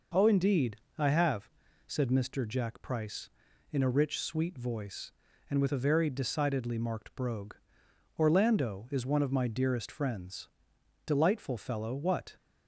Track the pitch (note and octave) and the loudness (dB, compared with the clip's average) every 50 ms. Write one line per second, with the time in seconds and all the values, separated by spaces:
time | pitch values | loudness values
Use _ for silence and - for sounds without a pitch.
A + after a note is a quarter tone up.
0 | _ _ F3 F#3 G#3 A3+ G#3+ F#3 E3 G3+ G#3 E3+ C3 A2+ G#2 - _ _ _ - | _ _ 2 4 4 6 6 4 4 4 4 4 2 0 -4 -8 _ _ _ 0
1 | D3+ C#3 C#3+ E3 F3 D#3 A#2+ G2+ - _ _ _ _ _ _ _ _ - - - | 0 2 4 4 2 2 0 -2 -6 _ _ _ _ _ _ _ _ -8 -2 -2
2 | C#3 A#2 B2+ C3 B2+ - - C#3 A#2+ G#2+ G#2+ B2+ A#2+ A2+ - - - - C3 A#2 | 0 2 2 0 0 0 -2 -4 -4 -2 -2 -2 -4 -4 -6 -10 -6 -6 -4 -4
3 | A2 G#2 - - - - _ _ _ _ _ _ _ _ - C#3 C3 C3 A#2+ C#3 | -4 -8 -10 -12 -14 -16 _ _ _ _ _ _ _ _ -2 0 0 2 4 2
4 | D3+ D3 - - - - - D#3 D#3+ F3 F3 C3 A#2+ B2 A#2 A2 G#2 G2+ - - | 2 2 0 -6 -6 -4 -2 -2 -4 -4 -4 -6 -4 -4 -4 -4 -6 -8 -10 -12
5 | - - _ _ _ _ _ _ _ - C#3+ C#3 C#3 C3 D3 B2+ B2 C#3+ D3+ E3 | -14 -16 _ _ _ _ _ _ _ -2 0 2 2 2 0 0 2 2 2 2
6 | E3 D3+ C3 C3 B2+ - - D#3 D3 C#3+ C#3 C3+ A#2 A#2+ A#2+ A2+ A#2 A#2 A2+ G#2+ | 2 0 -2 -2 -4 -4 -2 0 0 0 0 -2 -2 -2 -2 -2 -2 -2 -4 -6
7 | _ - _ - B2+ B2 A#2 G#2+ G2+ G#2+ - _ _ _ _ _ _ _ _ _ | _ -12 _ -4 -2 -2 -2 -4 -6 -10 -14 _ _ _ _ _ _ _ _ _
8 | _ _ _ - D#3 D#3 D#3+ F#3 G#3+ A#3 A3+ F3+ C3+ A2 G2 F#2+ A2+ C3 C#3+ C3 | _ _ _ 2 4 6 6 6 4 4 4 2 0 -2 -4 -6 -8 -4 -4 -4
9 | A#2+ C3 D3 D3 C#3+ C3 C3+ C3 B2+ A#2+ G#2+ C3 C3 C3 B2+ A#2+ - - - - | 0 0 2 2 2 2 2 0 0 0 0 0 0 0 0 -2 -4 -8 -6 -4
10 | D3 C3 A#2 G2 F2+ F#2 - - - _ _ _ _ _ _ _ _ _ _ _ | -4 -4 -2 -6 -8 -10 -12 -14 -16 _ _ _ _ _ _ _ _ _ _ _
11 | _ - D3 C#3 D#3 F#3 A3+ - - - B2+ A2 - - A#2+ G#2+ A2 A2+ C3 C#3 | _ -2 2 4 4 2 2 0 -4 -6 -6 -6 -4 -6 -4 -4 -4 -4 -4 -2
12 | C#3+ F3+ F3+ A#2+ - - - _ _ _ _ _ _ | 0 0 -2 -2 -4 -10 -20 _ _ _ _ _ _